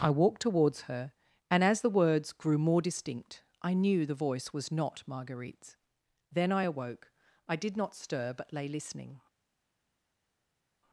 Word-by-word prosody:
I 155 - +5
walked 165 +8 +4
towards 160 - +3
her 125 +2 -8 0.4
and 180 +1 +6
as 205 +3 +5
the 240 - +3
words 160 -6 +4
grew 155 -2 +1
more 165 +3 +4
distinct 155 -8 -6 0.2
I 175 +1 0
knew 185 -4 +3
the 150 - -3
voice 135 -2 -3
was 140 -1 -5
not 155 -3 -3
Marguerite's. 130 -2 -11 0.6
Then 175 +2 +2
I 195 -1 +2
awoke. 130 -9 -6 0.3
I 165 - 0
did 210 +5 -4
not 195 -3 -2
stir 125 -5 -5
but - - -12
lay 145 -2 -5
listening. 70 - -9
155 Hz, 155 wpm, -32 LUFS, 135-180 Hz, 0.6 s, and